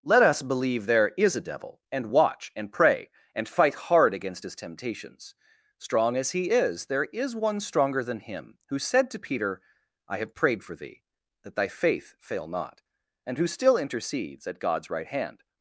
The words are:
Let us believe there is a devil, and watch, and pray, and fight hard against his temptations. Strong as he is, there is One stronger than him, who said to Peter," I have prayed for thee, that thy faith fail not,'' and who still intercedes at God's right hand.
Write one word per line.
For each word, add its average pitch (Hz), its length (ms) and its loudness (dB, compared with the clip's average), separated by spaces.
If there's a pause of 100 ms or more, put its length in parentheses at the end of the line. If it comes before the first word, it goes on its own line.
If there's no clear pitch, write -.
Let 214 200 6
us 156 180 4
believe 127 460 -2
there 110 280 4
is 196 200 2
a 110 60 -4
devil, 80 380 -12 (120)
and 120 200 -6
watch, - 460 2
and 104 160 -10
pray, 135 380 4 (260)
and 110 140 -6
fight 156 240 2
hard 147 400 4
against 92 320 -8
his 95 120 -10
temptations. - 800 -12 (460)
Strong 117 380 0
as 131 160 -4
he 180 180 -2
is, 151 340 0
there 139 200 -2
is 240 300 -6
One 214 240 -2
stronger 135 440 0
than 113 160 -6
him, 78 400 -12 (100)
who 139 80 -4
said 254 340 2
to 208 80 -10
Peter," 104 440 -4 (460)
I 98 100 -6
have 110 160 -6
prayed 120 280 0
for 85 120 -12
thee, - 280 -16 (400)
that - 120 -18
thy 101 120 0
faith 104 520 -2
fail 85 280 -8
not,'' 85 360 -8 (420)
and 123 140 -8
who 170 80 2
still 262 280 4
intercedes 117 720 -6
at 90 120 -8
God's 80 320 -2
right 82 160 -6
hand. 127 340 -8 (200)